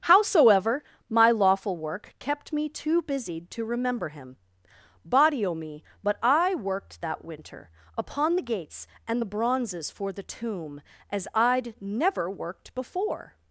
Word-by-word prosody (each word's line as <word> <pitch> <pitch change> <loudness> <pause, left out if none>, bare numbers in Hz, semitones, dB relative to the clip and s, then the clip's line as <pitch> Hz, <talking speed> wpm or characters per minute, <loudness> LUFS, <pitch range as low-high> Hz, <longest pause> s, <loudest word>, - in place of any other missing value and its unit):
Howsoever, 285 - +6 0.3
my 225 0 +7
lawful 195 -3 +3
work 160 +5 -7
kept 290 +2 -4
me 300 0 -1
too 315 +3 0
busied 185 - -5
to 230 - -4
remember 240 -3 -2
him. 130 -4 -15 0.7
Body 275 - +5
o' 180 - -1
me, 155 -2 -9 0.2
but 205 0 0
I 330 +10 +5
worked 195 - -5
that 160 -2 -4
winter 155 - -13 0.3
upon 310 +4 0
the 360 - +1
gates 220 - -6 0.2
and 230 +1 -1
the 235 - -1
bronzes 215 - -1
for 195 -1 -5
the 200 +1 -9
tomb 170 -13 -7 0.3
as 200 -2 -3
I'd 240 +1 +3
never 210 - 0
worked 190 +1 -9
before! 360 - -4
225 Hz, 145 wpm, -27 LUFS, 185-275 Hz, 0.7 s, my